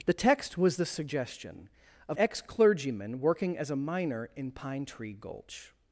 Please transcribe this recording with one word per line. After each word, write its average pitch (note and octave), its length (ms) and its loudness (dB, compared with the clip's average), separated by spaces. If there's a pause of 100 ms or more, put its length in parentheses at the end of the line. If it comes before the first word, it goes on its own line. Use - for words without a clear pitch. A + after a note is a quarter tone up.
The F3 80 4
text - 440 2
was F3+ 200 4
the F3 80 2
suggestion C3+ 840 -6 (400)
of D3 80 -2
ex - 240 0
clergyman C3 760 2
working E3+ 380 2
as C#3+ 120 -4
a D3 60 -2
miner C#3+ 600 -2
in C3 160 -6
Pine C3+ 340 -6
Tree G#2+ 280 -10
Gulch. - 600 -12 (180)